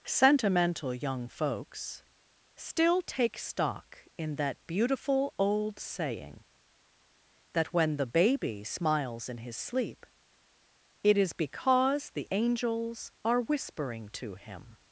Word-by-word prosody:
Sentimental 180 - +4
young 125 -1 -4
folks - - -5 0.5
still 340 +2 +2
take 245 -7 0
stock - - -3 0.2
in 155 -3 -4
that 140 -2 -1
beautiful 270 +8 +1
old 210 +1 +1
saying - - -6 1.1
that 165 -1 +1
when 160 -4 +2
the 140 -2 0
baby 165 - +2
smiles 135 -3 -1
in 125 - -7
his 115 0 -9
sleep, 250 - -3 1.0
it 210 -1 +7
is 190 -5 +3
because 260 - +2
the - - -6
angels 230 +1 -1
are 240 +2 +4
whispering 145 - -3
to 105 -4 -8
him. 95 - -15
190 Hz, 115 wpm, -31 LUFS, -, 1.1 s, it